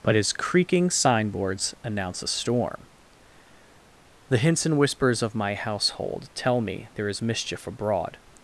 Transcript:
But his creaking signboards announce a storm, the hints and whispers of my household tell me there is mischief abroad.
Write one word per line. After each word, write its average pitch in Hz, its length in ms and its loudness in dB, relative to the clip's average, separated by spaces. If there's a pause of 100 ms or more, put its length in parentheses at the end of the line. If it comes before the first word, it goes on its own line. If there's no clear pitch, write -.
But 113 120 4
his 107 180 2
creaking 180 560 2
signboards 98 920 0
announce 98 400 -6
a - 40 -6
storm, - 600 -2 (1400)
the 131 80 4
hints 160 280 2
and 160 120 2
whispers 135 440 2
of 113 140 -2
my 104 180 -2
household - 840 -4
tell 123 260 2
me 98 320 -6
there 104 140 -2
is 101 120 -4
mischief - 460 -4
abroad. 104 520 -2 (260)